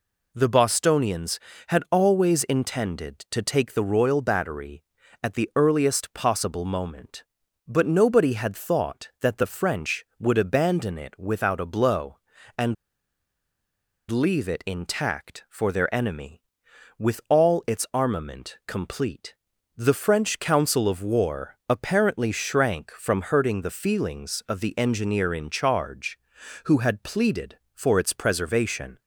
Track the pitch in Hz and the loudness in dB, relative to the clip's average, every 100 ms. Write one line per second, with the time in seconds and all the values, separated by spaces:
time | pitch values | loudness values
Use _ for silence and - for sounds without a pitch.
0 | _ _ _ 117 127 123 117 - 165 151 | _ _ _ 0 4 6 6 2 2 4
1 | 117 87 82 - - - - 170 - 180 | 2 -2 -4 -8 -12 -20 -2 -2 2 4
2 | 196 190 175 165 - 131 123 127 107 82 | 4 4 4 2 2 0 0 -2 -4 -4
3 | 76 69 - - - 143 120 - 101 107 | -8 -12 -6 -4 0 0 0 -2 0 2
4 | 123 143 123 98 80 73 71 73 _ _ | 4 2 0 0 -2 -8 -12 -16 _ _
5 | _ _ 113 - 110 143 151 151 139 - | _ _ -6 -2 -2 2 4 4 2 0
6 | - - 127 107 98 87 90 92 90 78 | -6 -2 0 0 -4 -4 -4 -4 -6 -10
7 | - - _ _ _ _ - 135 160 170 | -18 -20 _ _ _ _ -4 -2 2 2
8 | 226 233 151 113 113 98 - 165 76 - | 4 4 2 -2 -4 -6 -2 0 0 -6
9 | - _ 123 - 98 - 185 107 76 - | -20 _ -2 0 -4 -2 -2 -2 -4 -8
10 | - _ 117 113 92 135 170 180 110 82 | -10 _ 2 2 2 2 2 0 -4 -8
11 | 69 - 92 107 101 92 85 98 127 92 | -12 -10 -6 -2 -2 -2 -4 0 2 0
12 | 69 - _ _ - - 120 110 _ _ | -6 -16 _ _ -14 -4 -2 -4 _ _
13 | _ _ _ _ _ _ _ _ _ _ | _ _ _ _ _ _ _ _ _ _
14 | - 117 156 175 92 82 - 90 85 - | -6 -2 0 0 -2 -6 -6 -8 -6 -4
15 | 135 71 - - _ - 107 92 87 120 | -4 -4 -10 -20 _ -4 -2 0 0 0
16 | 120 76 71 78 _ _ _ - - _ | -2 -6 -14 -18 _ _ _ -20 -20 _
17 | 113 117 _ 151 165 170 - 110 - 127 | -2 -2 _ 4 6 2 -2 -4 -2 0
18 | 131 92 76 65 - - - 101 90 - | 0 -2 -6 -14 -16 -18 -8 -6 -6 -4
19 | 131 71 - _ _ _ _ - 117 131 | -4 -4 -20 _ _ _ _ 0 2 2
20 | - 208 214 - - 147 151 131 104 90 | 4 4 2 -4 2 2 4 2 2 0
21 | 101 117 87 69 65 _ - 123 - 196 | 0 2 2 -2 -10 _ -2 -2 0 2
22 | 208 - 117 101 - 139 135 82 - - | 2 0 -2 -2 -2 0 0 -2 -10 -10
23 | - 98 - 147 131 101 87 - 196 208 | 0 0 2 2 2 -2 -6 -4 -2 -2
24 | 101 71 71 - - 98 110 - 123 110 | -2 -6 -8 -10 -6 -4 -4 -2 -2 0
25 | 104 104 90 82 76 - 135 110 69 67 | 0 0 0 -2 -6 -2 0 0 -4 -10
26 | - - _ _ - - - 143 120 107 | -12 -12 _ _ -20 -12 2 2 2 -2
27 | - 202 233 107 69 - _ - 139 98 | -6 0 0 0 -8 -18 _ -4 2 2
28 | 87 - 113 85 82 117 113 - 67 64 | 2 -2 -2 0 0 0 -2 -6 -12 -16